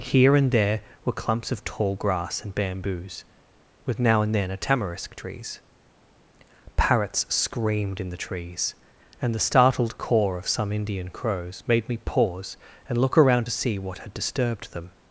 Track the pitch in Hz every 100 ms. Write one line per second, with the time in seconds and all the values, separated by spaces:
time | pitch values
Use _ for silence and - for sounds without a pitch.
0 | - 131 131 143 135 117 104 107 - -
1 | - - - 113 - 120 - - 101 98
2 | 101 90 90 - 104 95 98 92 95 90
3 | 92 - - _ _ _ _ _ - 113
4 | 120 110 107 107 92 95 - 135 98 87
5 | - - 92 92 113 - _ _ _ _
6 | _ _ _ _ - _ - - - 123
7 | 101 - - - - 123 110 107 101 95
8 | 92 87 - 92 85 85 - - _ _
9 | _ - 120 113 - 135 127 - 113 -
10 | - 113 101 90 - - 101 104 104 98
11 | 90 - 120 95 87 - - 117 113 117
12 | - - 107 90 98 - - - - 120
13 | 131 165 135 123 113 - 127 98 95 90
14 | - - - - 120 113 - 87 87 _
15 | _